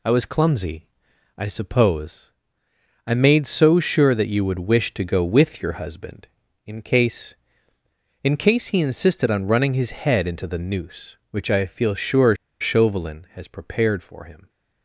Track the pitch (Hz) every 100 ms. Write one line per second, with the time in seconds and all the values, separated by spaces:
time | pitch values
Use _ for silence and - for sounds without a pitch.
0 | 110 123 - - 160 127 90 80 _ _
1 | _ _ _ - 104 - - 127 107 78
2 | 76 - _ _ _ _ _ _ _ _
3 | - 120 135 151 139 - 156 170 - -
4 | 143 113 101 104 95 92 90 117 - -
5 | 92 95 87 117 160 - - - 80 80
6 | 85 - - _ _ _ - 110 - 127
7 | 120 - - _ _ _ _ _ _ _
8 | _ _ 139 147 - 233 - 190 143 120
9 | - - 127 101 95 117 139 131 120 -
10 | 147 117 87 85 87 87 90 98 82 -
11 | - _ _ 104 - 101 98 - 113 98
12 | - 135 123 101 _ _ - 113 113 98
13 | 80 78 90 - - - - - 113 98
14 | - 82 85 78 _ _ _ _